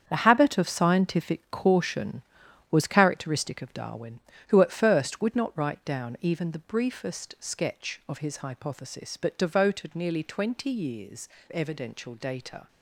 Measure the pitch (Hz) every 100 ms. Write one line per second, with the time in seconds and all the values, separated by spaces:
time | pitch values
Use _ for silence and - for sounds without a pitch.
0 | _ 151 220 233 294 - 170 - 170 185
1 | 185 175 - 165 _ - 190 185 - -
2 | 104 - _ _ - _ _ 156 - 202
3 | 190 - 160 151 - - 131 - 110 110
4 | 117 117 _ - - 196 180 - 226 170
5 | 127 - 220 240 226 - 147 - - 135
6 | 120 123 170 170 170 160 - 220 247 -
7 | 175 - - - - - 151 - - -
8 | - 143 151 - 139 127 151 - 135 135
9 | - - 170 - 180 196 196 196 175 170
10 | 175 165 156 - 214 247 277 247 151 113
11 | 95 117 - - _ 170 151 147 117 -
12 | - 117 135 131 - - - _